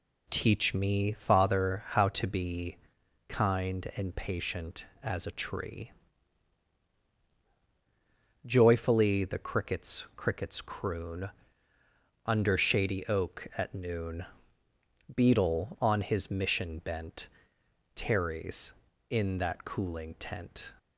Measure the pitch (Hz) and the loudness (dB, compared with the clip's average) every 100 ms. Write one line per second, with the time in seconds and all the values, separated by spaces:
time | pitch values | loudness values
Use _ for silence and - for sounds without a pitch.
0 | _ _ _ - 117 104 - 101 98 101 | _ _ _ 2 4 2 2 0 0 0
1 | 101 110 - 98 98 98 95 95 - - | 0 -4 4 4 6 2 0 -2 -2 2
2 | 98 - 95 95 90 87 87 - _ _ | 2 0 -2 -2 -4 -6 -8 -10 _ _
3 | _ _ _ - 104 95 92 92 - - | _ _ _ 0 0 2 -2 -4 -6 -6
4 | 98 - - 87 - 90 82 - - - | -6 -4 -4 -4 -4 -6 -8 -10 -14 -10
5 | 110 90 - - - - - - 117 - | -6 -4 -4 -6 -6 -6 -8 -10 -14 -16
6 | _ _ _ _ _ _ _ _ _ _ | _ _ _ _ _ _ _ _ _ _
7 | _ _ _ _ _ _ _ _ _ _ | _ _ _ _ _ _ _ _ _ _
8 | _ _ _ _ 123 123 113 117 - 113 | _ _ _ _ 2 8 8 8 4 4
9 | 104 101 92 92 - 110 - 90 - - | 4 4 0 -4 -2 -4 -2 -4 -4 -4
10 | - - - - 101 - - - 101 82 | -6 -4 -4 -4 -6 -6 -8 -6 -6 -4
11 | 85 85 95 - _ _ _ _ _ _ | -6 -8 -10 -12 _ _ _ _ _ _
12 | _ _ - 110 101 95 - 104 95 95 | _ _ 0 2 4 2 2 2 0 -2
13 | - 104 87 - - - 92 98 90 85 | 0 0 0 -6 -10 -6 -6 -6 -6 -6
14 | 82 82 - - _ _ _ _ _ _ | -6 -8 -10 -16 _ _ _ _ _ _
15 | - - 123 110 87 82 101 - 117 107 | -8 4 6 6 4 2 -2 0 2 2
16 | 95 104 - 95 95 - 87 80 - 82 | 2 -2 0 -2 0 0 -2 -6 -6 -6
17 | 80 - - _ _ _ _ _ _ - | -8 -12 -14 _ _ _ _ _ _ -8
18 | - 104 85 80 87 - - - _ _ | 0 0 0 -4 -4 -4 -4 -8 _ _
19 | _ 117 98 92 87 82 - - 90 82 | _ 0 0 0 -2 -4 -6 -4 -4 -4
20 | 80 - - 92 87 - - - _ | -8 -10 -8 -8 -10 -12 -14 -20 _